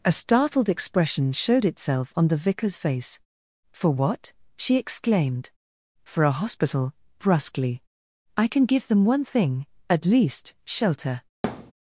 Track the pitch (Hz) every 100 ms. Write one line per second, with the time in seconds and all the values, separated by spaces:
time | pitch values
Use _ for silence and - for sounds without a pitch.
0 | 190 - - 233 294 277 208 170 - 185
1 | 160 - 135 131 - 254 214 - - 131
2 | 127 - 165 156 185 190 214 - 160 127
3 | - - _ _ _ _ _ - 170 131
4 | 139 247 - _ - - - 254 - -
5 | 233 202 135 123 - _ _ _ _ _
6 | - - 151 135 220 - 151 139 131 _
7 | _ _ 202 165 - - 127 123 _ _
8 | _ _ _ - 226 285 247 269 - 208
9 | 196 269 277 247 156 131 143 - _ 170
10 | 170 254 170 - - _ - - 214 147
11 | 131 123 _ _ - - - _